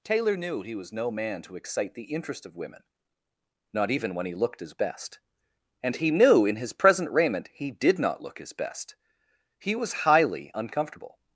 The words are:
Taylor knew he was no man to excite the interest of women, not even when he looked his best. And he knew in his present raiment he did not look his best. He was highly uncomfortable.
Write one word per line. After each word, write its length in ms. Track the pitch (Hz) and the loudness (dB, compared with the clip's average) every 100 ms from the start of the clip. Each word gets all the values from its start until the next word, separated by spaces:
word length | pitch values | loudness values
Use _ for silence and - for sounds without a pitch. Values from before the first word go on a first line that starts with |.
Taylor 320 | - 220 220 | 0 0 2
knew 260 | 190 175 131 | 0 -4 -6
he 140 | 98 | -6
was 160 | 107 90 | -8 -8
no 200 | 110 120 | -4 -4
man 300 | 107 110 92 | -4 -4 -6
to 120 | - | -8
excite 380 | 90 - - 101 | -12 -6 -4 -4
the 200 | - 107 | -8 -8
interest 320 | 156 - - | -6 -6 -10
of 100 | 92 | -12
women, 260 | 82 73 - _ _ _ _ _ _ _ _ _ | -10 -12 -12 _ _ _ _ _ _ _ _ _
not 180 | 107 101 | -2 0
even 240 | 131 110 | 0 -2
when 100 | 87 | -4
he 80 | 90 | -6
looked 260 | 87 117 - | -2 -2 -2
his 140 | 82 | -14
best. 460 | - 95 - - - _ _ _ _ _ _ | -4 -6 -4 -14 -16 _ _ _ _ _ _
And 120 | 127 | -6
he 160 | 120 160 | -2 0
knew 340 | 160 262 165 | 6 8 8
in 120 | 104 107 | 6 0
his 160 | 120 | -8
present 380 | - 190 185 170 | 4 6 6 0
raiment 380 | 135 160 92 - | 2 2 0 -8
he 180 | _ 143 | _ -8
did 280 | 104 143 185 | 2 2 4
not 220 | 104 - | 0 -2
look 180 | - - | -12 -14
his 140 | 73 | -16
best. 420 | - 78 - - - _ _ _ _ _ _ | -8 -8 -8 -16 -18 _ _ _ _ _ _
He 160 | 196 | -4
was 180 | 226 233 | -4 -4
highly 580 | - 160 156 143 76 71 | -2 4 6 4 -2 -8
uncomfortable. 680 | 104 113 - 156 - - - _ | -8 -6 -4 -6 -8 -18 -18 _